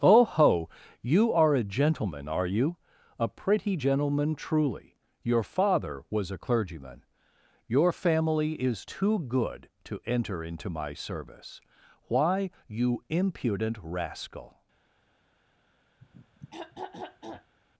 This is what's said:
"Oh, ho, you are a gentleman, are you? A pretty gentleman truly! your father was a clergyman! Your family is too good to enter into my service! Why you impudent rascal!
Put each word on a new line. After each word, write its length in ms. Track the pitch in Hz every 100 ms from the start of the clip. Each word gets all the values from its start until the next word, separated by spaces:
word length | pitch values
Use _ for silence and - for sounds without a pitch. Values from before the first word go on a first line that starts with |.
"Oh, 220 | 147 220
ho, 420 | 233 - 147 87 82 - - -
you 280 | 120 175 233
are 220 | 170 156
a 100 | 139
gentleman, 640 | 104 107 151 - 110 73 71
are 200 | 80 90
you? 300 | 101 143 175 _ _ _ -
A 80 | 117
pretty 500 | - - 208 208
gentleman 640 | 180 139 139 147 143 147 151
truly! 600 | - 156 147 85 - _ _ _
your 180 | 120 117
father 640 | 104 - 202 170 85 69 -
was 220 | 107 90
a 80 | 95
clergyman! 680 | - 120 95 82 67 64 _ _ _ _ _ _ _
Your 240 | 123 175
family 640 | - 180 160 160 156 151 156
is 240 | 127 113
too 360 | - - 202 214
good 500 | 131 127 90 62 - _ -
to 160 | 107
enter 400 | - 123 107 87
into 260 | 82 85 98
my 220 | 80 73
service! 680 | 87 - 85 73 60 - - _ _ - _ _
Why 420 | 120 160 190 190 - _
you 380 | 107 123 120 _
impudent 680 | 160 196 - 123 98 110 110
rascal! 760 | 82 87 80 - - - 58 _ _ _ _ _ _ _ _ _ _ _ _ _ _ _ - - - _ - 330 320 - - - - _ - - _ _ _